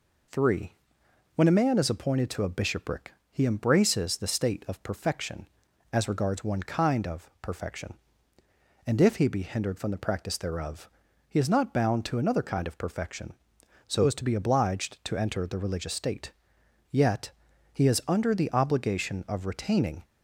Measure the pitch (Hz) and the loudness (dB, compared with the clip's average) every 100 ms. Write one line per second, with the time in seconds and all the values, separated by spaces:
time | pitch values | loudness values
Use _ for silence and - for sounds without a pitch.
0 | _ _ _ - 135 90 - _ _ _ | _ _ _ 2 4 2 -2 _ _ _
1 | _ _ _ - 165 185 254 240 135 110 | _ _ _ 4 6 6 4 2 2 0
2 | 139 131 127 - 98 90 101 - - - | 0 0 -2 -2 -2 0 -2 -2 -6 -8
3 | - _ _ - 127 107 120 160 208 - | -8 _ _ 0 0 2 4 6 6 0
4 | 85 - 98 - 127 98 - 92 - 104 | -2 -4 -4 0 -2 -2 -8 -10 -8 -4
5 | - - - - - _ _ _ _ 113 | -4 -4 -8 -10 -16 _ _ _ _ -2
6 | 110 101 98 98 107 98 - - 165 127 | 0 0 0 -2 -2 -4 -4 0 2 2
7 | 90 82 - _ - 90 - - - - | -2 -8 -12 _ -10 -8 -8 -10 -14 -14
8 | _ _ _ _ _ _ _ _ - 113 | _ _ _ _ _ _ _ _ -4 4
9 | 196 - 135 101 90 117 101 92 110 95 | 4 6 0 0 -4 -2 -2 -4 -4 -4
10 | - 98 - - 90 82 78 78 - _ | -2 -4 -4 -6 -4 -4 -6 -10 -18 _
11 | _ _ _ 156 135 240 262 123 113 117 | _ _ _ 0 2 2 2 2 2 0
12 | 113 120 160 170 - 95 85 - 90 - | -2 -2 0 0 -2 -4 -4 -6 -8 -6
13 | - - 80 - _ _ _ _ _ - | -8 -8 -14 -16 _ _ _ _ _ 2
14 | 151 - 127 113 110 135 101 95 - - | 2 2 -2 0 2 2 2 0 -6 -10
15 | - 90 110 98 90 95 98 92 - - | -6 -2 -2 -2 -4 -4 -4 -4 -6 -6
16 | 131 107 - _ _ _ _ _ _ 127 | -6 -6 -12 _ _ _ _ _ _ 2
17 | 139 98 - _ _ _ _ - 135 117 | 2 2 -8 _ _ _ _ 2 4 4
18 | - 185 226 202 156 123 143 143 123 95 | 2 2 2 0 0 0 2 0 0 -2
19 | - 98 - 98 95 - - 214 101 80 | -2 -6 -4 -4 -4 -6 0 0 0 -4
20 | - _ | -16 _